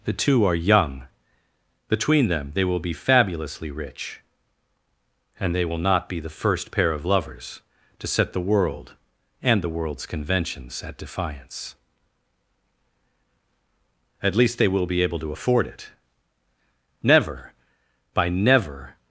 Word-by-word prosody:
The 105 - -2
two 120 +2 +3
are 90 -3 +2
young, 85 -8 +3 0.8
between 130 +5 +3
them 75 -6 -3
they 95 - +2
will 90 -1 0
be 85 0 -4
fabulously 85 - +2
rich 70 -2 -9 1.2
and 90 -2 -1
they 90 -1 +1
will 85 0 -4
not 90 +1 +2
be 90 - -5
the 80 0 -8
first 75 - -2
pair 85 - +2
of 75 -2 -5
lovers 80 -10 -2 0.4
to - - -10
set - - +1
the 90 - -3
world 95 -1 -1 0.5
and - - +3
the 85 - -2
world's 80 -2 -5
conventions 75 -5 -4
at - - -11
defiance. 75 -7 -8 2.5
At 100 -1 +1
least 120 0 +3
they - - +5
will 95 -1 +1
be 90 0 0
able 90 -2 0
to 80 -1 -6
afford 125 +8 +1
it!" - - -14 1.1
"Never! - - +4 0.6
by 85 - +2
never!" 90 - +2
90 Hz, 135 wpm, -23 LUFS, 75-100 Hz, 2.5 s, they